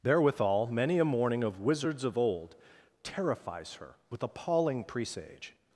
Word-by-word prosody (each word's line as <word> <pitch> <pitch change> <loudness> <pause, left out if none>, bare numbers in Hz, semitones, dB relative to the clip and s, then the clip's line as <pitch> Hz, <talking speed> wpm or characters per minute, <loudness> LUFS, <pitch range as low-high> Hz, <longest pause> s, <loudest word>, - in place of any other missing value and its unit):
Therewithal 115 -9 +4
many 125 +9 +1
a 165 - +5
morning 120 -4 +1
of 105 -4 -2
wizards 150 +4 0
of 125 -2 -2
old 85 -9 0 0.5
terrifies - - -4
her - - -18
with 120 +1 -10
appalling 150 - 0
presage. 115 -1 -8
120 Hz, 135 wpm, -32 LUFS, 115-150 Hz, 0.5 s, a